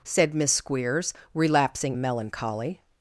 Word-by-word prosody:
said 155 -2 +3
Miss 150 -3 +3
Squeers, 145 +6 0 0.2
relapsing 145 -4 +2
melancholy. 120 - -4
140 Hz, 100 wpm, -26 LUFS, 125-155 Hz, 0.2 s, said